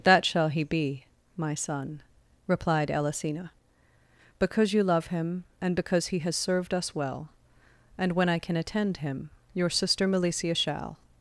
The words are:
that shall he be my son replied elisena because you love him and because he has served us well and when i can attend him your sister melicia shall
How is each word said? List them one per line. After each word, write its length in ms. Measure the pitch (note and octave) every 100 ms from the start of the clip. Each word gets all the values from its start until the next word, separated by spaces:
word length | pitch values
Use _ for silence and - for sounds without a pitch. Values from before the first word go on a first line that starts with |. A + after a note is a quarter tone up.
that 220 | G3 F#3
shall 220 | - F3 D#3
he 160 | D#3
be 420 | D3 E3 C#3+ C3+ _ _ _ -
my 160 | D#3
son 480 | D3+ - C#3+ C3+ D3+ - _ _ _ -
replied 420 | F3+ - D#3 D3+
elisena 600 | D3 D3+ - D#3 D3+ F3+ _ _ _ _ _ _ _ - _
because 340 | F#3 - G#3+
you 100 | G#3
love 240 | F#3+ E3 -
him 360 | E3+ E3 F3+ - _
and 140 | F#3
because 340 | F3 - F3 -
he 120 | F#3
has 160 | E3 D#3
served 360 | - F3+ F3+
us 220 | F3+ F3
well 360 | D#3 C#3 B2+ D#3 _ _ _ - _ _ -
and 160 | F#3
when 160 | F3 F3+
i 100 | E3+
can 180 | - E3
attend 420 | E3+ G#3+ G#3 E3+
him 320 | C#3+ C3+ D3+ - _
your 180 | F#3 F3
sister 360 | - F#3 - G3
melicia 480 | F#3+ F3 - E3+
shall 460 | E3 - D3 - - _ _